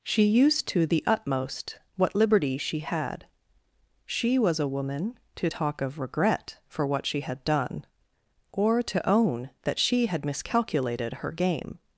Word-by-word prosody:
She 215 - +3
used 260 +9 +5
to 170 -3 +3
the 160 0 +1
utmost 135 -11 -1 0.2
what 185 0 +1
liberty 205 -11 +4
she 155 +2 -3
had. 150 - -4 0.8
She 250 +2 +1
was 175 -9 +2
a 150 - +1
woman 140 - -4 0.2
to 170 - -1
talk 150 -3 -3
of 135 +3 -4
regret 130 -2 -1
for 150 -2 -2
what 140 0 -1
she 145 - -1
had 130 -1 -7
done, 150 -4 -1 0.7
or 225 +4 +2
to 185 -6 -3
own 175 - +2
that - - -2
she 245 -1 +4
had 160 -8 -4
miscalculated 135 - -1
her - - -6
game. 180 0 -2
160 Hz, 155 wpm, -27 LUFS, 140-215 Hz, 0.8 s, used